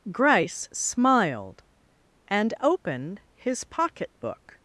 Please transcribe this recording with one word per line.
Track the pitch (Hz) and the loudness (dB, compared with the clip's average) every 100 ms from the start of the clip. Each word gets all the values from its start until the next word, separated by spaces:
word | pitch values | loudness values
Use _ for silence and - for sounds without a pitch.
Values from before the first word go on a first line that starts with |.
| 208 | -10
Gryce | 175 285 226 170 - - | 0 4 4 2 -6 -12
smiled | - - - 254 254 175 117 95 - _ _ _ _ _ _ _ | -8 -6 2 4 4 2 -2 -10 -18 _ _ _ _ _ _ _
and | 202 220 - | -2 0 0
opened | 285 370 - 127 143 202 _ | 0 0 -4 -6 -8 -12 _
his | _ 254 254 | _ -6 -4
pocketbook. | - - 330 - - _ 117 - - - | -8 -4 -4 -4 -12 _ -10 -10 -18 -20